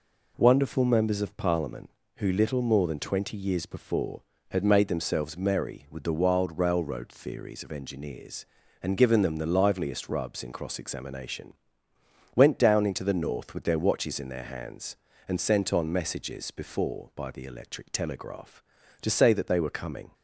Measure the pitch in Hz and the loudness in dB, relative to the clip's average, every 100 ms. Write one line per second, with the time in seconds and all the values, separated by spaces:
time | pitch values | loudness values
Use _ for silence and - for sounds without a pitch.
0 | _ _ _ - 120 131 139 - 123 117 | _ _ _ 4 6 6 2 2 4 4
1 | 110 101 101 - 95 82 69 55 50 _ | 2 -2 -4 -2 0 0 -2 -8 -14 _
2 | _ - 101 95 110 127 123 107 87 76 | _ -4 0 2 2 2 2 2 2 -2
3 | - 98 98 101 98 90 - - - 82 | -2 -2 -2 -4 -2 -2 -2 -12 -4 -2
4 | 57 50 _ _ _ 95 101 101 104 85 | -2 -8 _ _ _ 0 4 4 4 -2
5 | - 82 76 87 98 98 62 52 71 78 | -2 -2 -2 -2 0 0 -2 -10 -12 -8
6 | 76 80 92 92 92 80 87 87 73 62 | -4 0 2 2 0 0 0 0 -2 -6
7 | 58 - 62 55 52 57 - 76 67 67 | -8 -12 -10 -8 -10 -12 -10 -8 -8 -8
8 | 73 64 - - - _ _ _ 92 98 | -10 -10 -12 -14 -16 _ _ _ -4 4
9 | 120 110 90 78 78 90 101 92 73 64 | 6 6 4 0 2 4 4 2 -4 -6
10 | - 76 64 - 60 60 67 - - 65 | -4 -4 -4 -8 -10 -8 -8 -8 -8 -8
11 | 67 65 64 - 50 - _ _ _ _ | -8 -10 -8 -10 -12 -20 _ _ _ _
12 | _ _ _ - 147 135 113 107 104 92 | _ _ _ 6 6 8 6 6 2 0
13 | 95 92 73 62 - 82 87 80 92 - | 0 0 0 -2 -6 -4 0 2 2 0
14 | 80 73 67 64 62 64 58 50 - - | -4 -6 -6 -8 -8 -10 -10 -12 -14 -14
15 | _ _ - 92 - 104 95 92 80 90 | _ _ -6 -4 2 2 4 0 0 -2
16 | 82 - - 52 - - - - 80 50 | -4 -8 -8 -10 -10 -10 -6 -4 -4 -4
17 | 50 - 67 65 65 60 - - - - | -12 -8 -8 -8 -12 -12 -12 -14 -8 -4
18 | 80 69 52 50 - - _ _ _ _ | -4 -4 -10 -12 -14 -20 _ _ _ _
19 | 110 - 123 101 - 90 76 - 85 62 | -4 4 6 4 2 0 0 -4 -8 -8
20 | 50 _ | -14 _